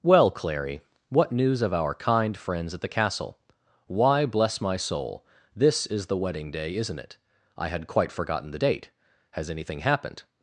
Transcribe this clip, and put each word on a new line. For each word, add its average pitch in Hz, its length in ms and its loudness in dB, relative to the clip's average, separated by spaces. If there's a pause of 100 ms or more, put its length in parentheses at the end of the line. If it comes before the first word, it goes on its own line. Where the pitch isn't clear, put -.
Well, 165 280 8
Clary, 71 500 -4 (280)
what 156 220 2
news 127 300 2
of 101 120 0
our 80 200 0
kind 110 420 2
friends 85 380 -4
at 87 80 -8
the - 60 -6
Castle? - 500 -2 (480)
Why, 135 400 2
bless 110 340 0
my 98 160 0
soul, 67 480 -6 (320)
this 143 300 4
is 104 220 -4
the 98 100 -2
wedding 80 320 -4
day, 78 260 -6
isn't 98 220 -4
it? - 200 -14 (380)
I 85 120 -6
had 80 180 -6
quite 92 260 0
forgotten 76 380 -4
the 76 80 -8
date. - 360 -2 (400)
Has 80 180 -6
anything 80 300 -8
happened?" - 440 -2 (200)